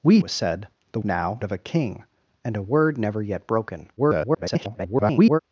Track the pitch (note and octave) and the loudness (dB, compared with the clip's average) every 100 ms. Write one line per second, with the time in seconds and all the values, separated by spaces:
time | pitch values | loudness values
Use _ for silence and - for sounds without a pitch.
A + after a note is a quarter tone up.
0 | D3+ G#3+ - - F#2 E2+ G2+ _ _ A#2 | 8 6 4 -2 -2 -2 -8 _ _ -4
1 | G#2 F2 E2+ G#2+ G2+ F#2+ - E3 B2 - | -2 0 -2 -4 -6 -6 -2 -2 -2 -6
2 | - _ _ _ A#2+ G#2+ G2 D3 D#3 C3+ | -18 _ _ _ -6 -6 0 2 2 0
3 | G#2+ G#2+ G#2 F#2+ - A2+ G#2+ E2 - - | -2 -2 -4 -6 0 -2 -2 -12 -14 -2
4 | D3 F2+ F#2 D#3+ - - - A#2 F2+ B2 | 0 2 0 -2 -2 -4 -6 -10 -4 0
5 | - D#3 A3 D#3 _ | 2 4 4 2 _